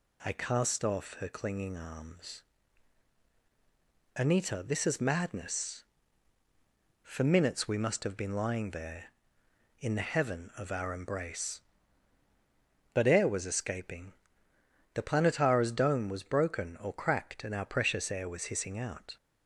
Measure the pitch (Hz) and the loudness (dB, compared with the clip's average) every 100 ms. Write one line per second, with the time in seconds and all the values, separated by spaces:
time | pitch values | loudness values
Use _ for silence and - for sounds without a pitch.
0 | _ _ 107 - - 123 123 - 110 98 | _ _ -6 -4 0 0 2 0 0 0
1 | - - 92 - 107 98 95 90 82 80 | -4 -8 -8 -4 -4 -2 -4 -6 -8 -10
2 | 80 85 - - _ _ _ _ _ _ | -12 -14 -14 -16 _ _ _ _ _ _
3 | _ _ _ _ _ _ _ _ _ _ | _ _ _ _ _ _ _ _ _ _
4 | _ - 131 185 190 95 104 147 170 - | _ 0 4 4 2 -6 -2 0 0 2
5 | 127 160 175 98 82 - - - _ _ | 0 0 -2 -6 -6 -6 -6 -10 _ _
6 | _ _ _ _ _ _ _ _ _ _ | _ _ _ _ _ _ _ _ _ _
7 | - - 135 180 135 - - 104 110 - | -12 0 4 6 4 0 -2 0 -2 -2
8 | 107 98 98 101 110 117 104 82 80 82 | -6 -4 -4 -2 0 -2 -4 -6 -8 -10
9 | - _ _ _ _ _ _ _ 120 107 | -16 _ _ _ _ _ _ _ -2 -2
10 | 101 160 131 85 87 - 92 92 92 90 | 0 0 0 -4 -8 -10 -6 -4 -4 -4
11 | 90 98 85 - - - _ _ _ _ | -4 -6 -6 -8 -8 -10 _ _ _ _
12 | _ _ _ _ _ _ _ _ _ - | _ _ _ _ _ _ _ _ _ 4
13 | 117 180 180 98 90 - - 92 - 87 | 8 8 6 2 0 -4 -2 -6 -8 -12
14 | 92 - _ _ _ _ _ _ _ - | -12 -18 _ _ _ _ _ _ _ -6
15 | - 151 165 - 139 123 117 117 139 135 | 2 4 4 6 6 6 4 4 4 4
16 | 101 98 - 139 160 - 85 85 104 - | 0 -4 2 2 4 0 -6 -6 -8 -2
17 | - 139 - - 110 104 98 - 113 101 | 0 0 -2 -10 -4 -4 0 0 2 0
18 | - 95 92 87 - - - 101 123 78 | -2 -2 -4 -6 -6 -6 -4 -6 -6 -8
19 | - - _ _ | -14 -20 _ _